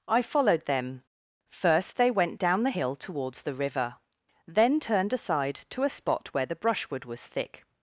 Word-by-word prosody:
I 235 +3 +4
followed 230 - +3
them; 130 -2 -2 0.4
first 170 +1 +2
they 245 0 +5
went 195 -4 +1
down 185 +3 +3
the 265 0 0
hill 130 +1 -1
towards 140 -6 -6
the 145 - -4
river, 130 -3 -2 0.5
then 230 - +4
turned 205 -6 0
aside 140 - -1
to 260 - -3
a 280 - +2
spot - - -2
where 130 -2 0
the 170 - -4
brushwood 165 -9 -2
was 120 0 -8
thick. - - -7
170 Hz, 175 wpm, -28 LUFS, 135-225 Hz, 0.5 s, they